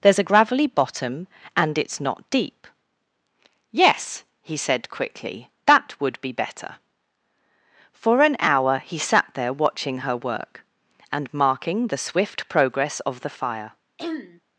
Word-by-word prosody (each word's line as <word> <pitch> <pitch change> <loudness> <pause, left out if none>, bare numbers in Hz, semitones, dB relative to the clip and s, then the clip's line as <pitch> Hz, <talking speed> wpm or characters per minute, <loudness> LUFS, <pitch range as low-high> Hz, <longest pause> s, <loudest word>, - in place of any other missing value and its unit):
There's 200 -1 +7
a - - +4
gravelly 220 +9 +5
bottom 140 - -2 0.3
and 155 0 +2
it's 150 - -2
not 135 -2 -5
deep." 265 - -2 1.0
"Yes!" 370 +2 +4 0.2
he - - -8
said - - -1
quickly. - - -8
"That 290 -1 +6
would 140 -2 -3
be 130 - -6
better!" - - -7 1.1
For 235 +5 +3
an 300 -3 +5
hour 135 -1 +3
he 165 - -10
sat 155 - +4
there 125 -1 -3
watching 135 -2 -2
her 125 - 0
work, 120 - -7 0.5
and 145 -2 -5
marking 145 - 0
the - - -4
swift 190 +4 -2
progress 140 -1 +1
of 125 -1 -6
the 145 - -8
fire. 110 -1 -6
145 Hz, 135 wpm, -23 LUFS, 130-210 Hz, 1.1 s, There's